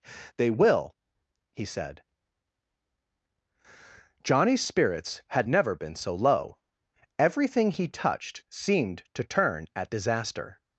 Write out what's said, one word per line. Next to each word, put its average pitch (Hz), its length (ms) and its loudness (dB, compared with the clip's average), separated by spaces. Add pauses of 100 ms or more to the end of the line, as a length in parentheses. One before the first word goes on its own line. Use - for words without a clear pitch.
(360)
"They 120 120 4
will," 120 460 2 (580)
he 107 120 -6
said. 76 360 -8 (2250)
Johnny's 175 400 4
spirits 92 640 -2
had 117 220 0
never 131 280 2
been 80 200 -10
so - 180 -6
low. 104 440 2 (600)
Everything 220 540 2
he 175 160 -4
touched - 600 -4
seemed 120 560 -2 (100)
to 123 100 -4
turn 92 520 -2
at 95 140 -6
disaster. 113 680 -4 (180)